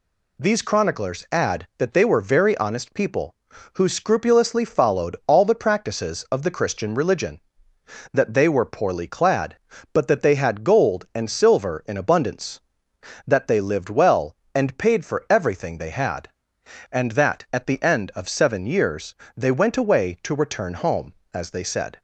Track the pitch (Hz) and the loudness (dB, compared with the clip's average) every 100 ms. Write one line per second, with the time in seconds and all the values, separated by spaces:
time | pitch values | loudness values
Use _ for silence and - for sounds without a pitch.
0 | _ _ _ - 156 220 - 208 202 143 | _ _ _ -4 0 0 2 2 2 0
1 | 95 87 - 165 123 87 - - 123 175 | -6 -6 -4 -2 0 -2 -8 -6 0 2
2 | 226 135 98 139 202 - 104 117 - - | 4 2 2 2 2 0 -2 -4 -8 -6
3 | 196 101 78 _ _ - - - 185 - | -4 -4 -6 _ _ -20 -14 0 0 0
4 | - 226 233 233 233 233 233 - 120 92 | 0 0 4 4 4 -2 -2 2 2 2
5 | 85 - - 160 202 226 220 208 110 - | -4 -6 4 4 4 0 0 -2 -4 -6
6 | 85 82 - 131 165 - 98 - 107 110 | -6 -8 -6 -2 -2 -2 -4 -2 -4 -2
7 | 170 185 90 73 _ _ _ _ _ - | 0 0 -4 -10 _ _ _ _ _ -20
8 | - 135 120 113 165 139 104 - 98 87 | -4 0 2 4 4 2 -2 -4 -4 -4
9 | 85 - 175 135 76 - _ - - 156 | -8 0 0 0 -4 -10 _ -20 -2 -2
10 | 139 139 151 139 135 104 110 214 127 92 | 0 0 2 2 0 -2 2 4 4 0
11 | - 117 113 - 220 180 95 80 - 98 | -8 -8 -6 2 4 4 0 -6 -8 -6
12 | 95 175 117 69 - - _ _ _ _ | 2 2 2 -6 -16 -16 _ _ _ _
13 | - - - 139 - 107 98 101 90 107 | -20 -18 -2 -2 2 0 0 -4 -2 2
14 | 175 104 76 _ _ 139 135 - 220 226 | 4 4 -2 _ _ -2 -2 0 0 0
15 | - 107 _ 214 147 95 87 82 80 78 | -2 -8 _ 0 0 -4 -10 -8 -10 -4
16 | 127 69 - _ _ _ _ - - 127 | -4 -6 -12 _ _ _ _ -20 -6 -4
17 | 120 113 143 - - 123 - 135 156 143 | 0 2 2 0 -6 -6 -2 -2 0 0
18 | 95 - 90 - 147 107 95 190 110 73 | -2 -10 -10 0 0 0 -2 0 -2 -4
19 | - _ - - 127 131 220 262 208 151 | -14 _ -20 -4 -2 2 0 0 0 2
20 | 92 87 - 143 143 - 92 - 165 104 | 0 -6 -6 -4 -4 -4 -8 -4 -2 -2
21 | 69 _ _ 92 85 92 90 107 - - | -6 _ _ -10 -8 -8 -6 -6 -6 -10